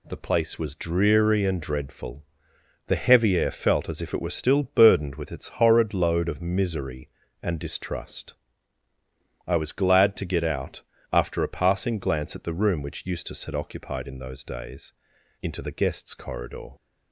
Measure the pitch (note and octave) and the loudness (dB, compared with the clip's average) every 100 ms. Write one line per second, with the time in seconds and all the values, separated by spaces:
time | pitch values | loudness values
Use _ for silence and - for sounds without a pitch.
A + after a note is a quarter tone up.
0 | - F#2 - F2 D#2 - D#2 - E2 F2+ | -10 -10 0 0 0 -4 -4 -6 -2 2
1 | G#2 G#2+ G#2+ G#2+ G2 F#2 D2+ D2 C#2 - | 4 4 4 2 0 -2 -2 -4 -4 -10
2 | B1+ C2+ - _ _ _ _ _ - - | -10 -10 -18 _ _ _ _ _ -2 -2
3 | - B2 A2 F2+ D2 - A2+ D#2+ - D#2 | 6 6 6 2 0 0 2 2 0 -6
4 | E2 - E2 - - C#3+ C3+ - A2+ F2 | -4 -4 -2 -2 2 2 0 8 8 8
5 | D2 C2+ D2 E2+ - - A#2 A#2 G#2+ G2 | 0 -6 -8 -8 -10 2 6 6 4 2
6 | E2+ E2+ E2 D2 E2+ F#2 F#2 E2 C2+ B1+ | 2 2 0 -2 -2 0 0 0 -6 -10
7 | C2+ _ _ _ F2+ E2+ E2 - - B1+ | -14 _ _ _ -4 -4 -4 -6 -4 -6
8 | A1+ - - _ _ _ _ _ _ _ | -6 -10 -12 _ _ _ _ _ _ _
9 | _ _ _ _ - E2+ D#2+ - F#2 F#2 | _ _ _ _ -2 0 0 0 4 6
10 | G2+ - F2+ F2 E2 C#2 C#2+ - _ _ | 4 2 -2 0 0 -2 -6 -12 _ _
11 | _ F2 E2+ - D2+ - F#2 G2 B2 A2 | _ 0 0 -2 -4 2 2 2 -2 -2
12 | F#2+ D#2+ D2+ - - E2+ G#2 E2 C#2+ - | 0 0 -2 -6 -6 0 0 0 -4 -6
13 | F#2 F2 - - - D2 D2 - - C2+ | -6 -6 -6 -6 -4 -4 -6 -10 -6 -6
14 | C2 C2 C2 C2 - B1 A#1 C2 - _ | -6 -8 -8 -10 -8 -8 -8 -12 -14 _
15 | _ _ _ _ E2+ - D2 - F#2+ - | _ _ _ _ -6 -4 -8 0 -2 0
16 | - - - B1 A#1+ A#1 A1+ C2 _ _ | -8 -8 -6 -8 -8 -10 -12 -16 _ _
17 | _ | _